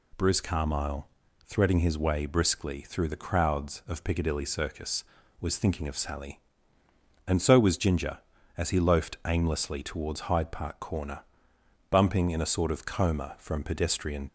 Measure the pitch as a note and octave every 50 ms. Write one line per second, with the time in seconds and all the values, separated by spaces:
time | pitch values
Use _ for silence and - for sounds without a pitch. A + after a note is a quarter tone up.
0 | _ _ - - F#2+ F#2+ F#2 - - - F2+ D#2+ D#2 D2+ D2+ D2 C#2+ D2 C#2+ C#2+
1 | - _ _ _ _ _ _ _ _ - - - G2+ F2+ F#2+ E2+ E2+ F2 D#2 D2+
2 | D#2 D#2+ D2+ D2+ D2 C#2+ D#2 E2+ D#2+ - - - - D2 C#2 C#2+ - - - -
3 | F2 D#2 D2+ - - - - F2+ E2 D#2 D2 C#2+ C#2+ C#2+ - - _ - F2 D#2+
4 | _ - F2 F2 D#2 D#2 D2 D2 C#2+ - - - D2+ C#2 - - - - - -
5 | - _ _ _ _ _ _ - - E2 - - - G2+ E2+ - D#2+ C#2+ C#2 -
6 | - - D2+ C#2+ C#2 C#2+ - _ _ _ _ _ _ _ _ _ _ _ _ _
7 | _ _ _ _ _ - F#2 F2+ - - C3 C3 A2 F#2+ E2 - - G2 F2+ -
8 | D#2 C#2+ C#2+ - _ _ _ _ _ _ _ - E2+ - F#2+ F2+ E2+ F2 F2 D#2+
9 | - - - - _ E2 E2+ E2+ E2+ D#2+ D#2 - - - D#2 C#2+ C#2 - - E2+
10 | D#2 D#2 D2+ - - - F2+ E2 D#2+ D#2+ - - D#2+ D2+ - _ - - E2 D#2
11 | D2 D2 C#2 - - _ _ _ _ _ _ _ _ _ _ _ _ _ - F#2+
12 | G2+ F2+ - F#2+ F2 F2 E2 D#2+ E2 - - - E2+ D#2 D#2 D2 - - - -
13 | G2 E2+ D#2+ D2 C#2 C#2 - - - - E2+ D2+ C#2+ D2+ E2 - E2+ D#2+ - -
14 | - D2+ D2 C#2+ C#2 C#2